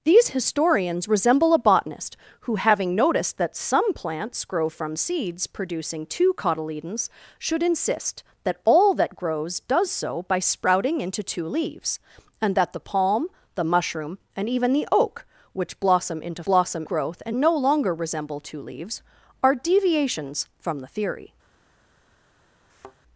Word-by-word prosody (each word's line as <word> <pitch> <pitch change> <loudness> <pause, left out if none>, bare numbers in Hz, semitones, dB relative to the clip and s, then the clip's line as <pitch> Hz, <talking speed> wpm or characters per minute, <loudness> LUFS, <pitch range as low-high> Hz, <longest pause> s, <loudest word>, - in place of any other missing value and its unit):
These 415 +10 +8
historians 230 - +1
resemble 245 +10 +5
a 325 - +7
botanist - - +2 0.2
who, 235 - -2
having 195 -3 +3
noticed 275 - +2
that - - -2
some 430 -4 +2
plants 175 - -6
grow 165 -3 -1
from 155 -1 -6
seeds 185 - -2
producing 165 -4 -6
two 365 - +3
cotyledons, 160 +4 -3 0.3
should 325 0 -2
insist 345 +8 -1 0.2
that - - -1
all 390 +3 +7
that - - 0
grows 165 0 -3
does 350 +8 +1
so 170 - -4
by 185 0 0
sprouting 190 - +2
into 190 +3 -4
two 175 -4 -5
leaves, 320 - -3 0.4
and 205 -3 +1
that 185 -3 +2
the - - -7
palm, 200 - +1 0.3
the 175 - -2
mushroom, 165 0 -1 0.2
and 200 +3 -3
even 250 0 +1
the 295 - +1
oak, - - +2 0.3
which 185 -1 -6
blossom 180 -4 +2
into 170 0 -8
blossom 180 -4 +2
growth 165 +2 -4
and 230 +3 -3
no 320 +2 +4
longer 275 - +2
resemble 155 -3 -5
two 145 0 -11
leaves, 175 - -9 0.4
are 265 +1 +6
deviations 290 - +1
from 155 -6 -5
the - - -12
theory. 210 +5 -6
190 Hz, 145 wpm, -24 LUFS, 165-275 Hz, 0.4 s, These